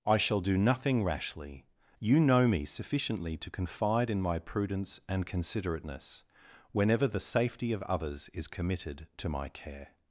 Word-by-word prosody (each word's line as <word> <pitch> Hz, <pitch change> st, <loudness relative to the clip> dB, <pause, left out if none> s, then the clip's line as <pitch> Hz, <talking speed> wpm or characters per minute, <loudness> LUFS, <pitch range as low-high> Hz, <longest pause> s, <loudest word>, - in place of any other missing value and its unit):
I 110 Hz, +1 st, +6 dB
shall 105 Hz, -1 st, +3 dB
do 95 Hz, +1 st, +2 dB
nothing 125 Hz, +3 st, +3 dB
rashly: 70 Hz, -7 st, -5 dB, 0.3 s
you 125 Hz, +8 st, +5 dB
know 125 Hz, -5 st, +7 dB
me 90 Hz, -11 st, +2 dB
sufficiently 100 Hz, -, -2 dB
to -, -, -8 dB
confide 110 Hz, +6 st, 0 dB
in 105 Hz, -3 st, 0 dB
my 85 Hz, -3 st, 0 dB
prudence 100 Hz, +3 st, -4 dB
and 95 Hz, -2 st, -2 dB
considerateness 85 Hz, -6 st, -4 dB, 0.5 s
whenever 110 Hz, +6 st, +4 dB
the -, -, -1 dB
safety 120 Hz, 0 st, +1 dB
of 105 Hz, -4 st, -2 dB
others 80 Hz, -6 st, -3 dB
is -, -, -3 dB
committed 85 Hz, -4 st, -5 dB
to -, -, -2 dB
my 70 Hz, -2 st, -4 dB
care. 70 Hz, 0 st, -13 dB
95 Hz, 155 wpm, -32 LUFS, 80-115 Hz, 0.5 s, know